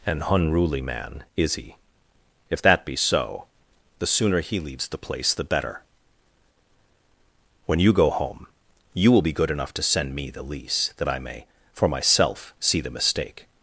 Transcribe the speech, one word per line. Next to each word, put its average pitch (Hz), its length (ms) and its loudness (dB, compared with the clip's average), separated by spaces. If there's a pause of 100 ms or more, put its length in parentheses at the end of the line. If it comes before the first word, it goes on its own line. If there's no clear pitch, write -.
"An 78 220 -2
unruly 82 540 2
man, 62 420 -10 (140)
is 80 180 0
he? - 200 -14 (760)
If - 140 -4
that 92 220 6
be 67 100 -8
so, 62 500 -2 (540)
the 90 80 -2
sooner 95 340 2
he 98 180 -6
leaves 69 280 -8
the 78 100 -8
place - 360 -4
the - 100 -4
better. - 400 -2 (1800)
When 82 120 2
you 101 140 6
go 85 160 6
home, - 380 -4 (460)
you 98 180 4
will 113 100 8
be 78 120 0
good 80 180 0
enough 71 240 -4
to - 80 -4
send 67 320 0
me 69 140 -6
the 65 140 -12
lease - 540 -6
that 71 100 -2
I 67 120 -2
may, 60 260 -12 (280)
for - 140 2
myself, - 720 2
see - 220 0
the 64 100 -8
mistake." - 580 -4 (140)